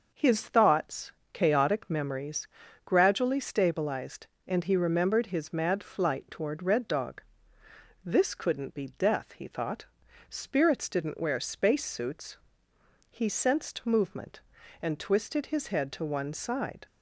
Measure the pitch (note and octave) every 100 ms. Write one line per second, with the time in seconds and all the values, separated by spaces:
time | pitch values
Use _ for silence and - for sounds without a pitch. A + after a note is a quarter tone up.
0 | _ _ C#4+ A3 - A#3+ G3+ D3+ - -
1 | - _ _ - E3 D3 C#3 G#3+ - D#3
2 | C#3+ C3+ C#3+ D3+ - _ - - - F3+
3 | F#3+ G3+ B3+ C4+ - - F3+ E3 D3+ C3
4 | C3 - - _ - F#3 E3 F#3 F3 E3
5 | F#3 A3 A#3 F3 D3+ D#3+ E3 G3+ - -
6 | F3 C3+ - - D3+ D#3 F3+ A3+ A#3 D3
7 | B2+ - _ _ _ _ - - - _
8 | F3+ A3+ F#4+ - F3+ C#3 C#3 - C3+ -
9 | F#3+ E3 - - C3+ - A#2+ G#3+ - _
10 | _ - - - - C4+ E4 C4+ - F3+
11 | D#3 - D#3+ B2+ - - G3 C#4+ - -
12 | A#2+ D3+ - - _ _ _ _ _ _
13 | _ - A3 - B3+ D4+ - - A#3 A3+
14 | G3 - - - _ _ - - E3 D3+
15 | - G3+ - D4 - D4+ - E3+ C#3 -
16 | D#3 C#3+ C#3+ D#3 - C4 D#3+ - - _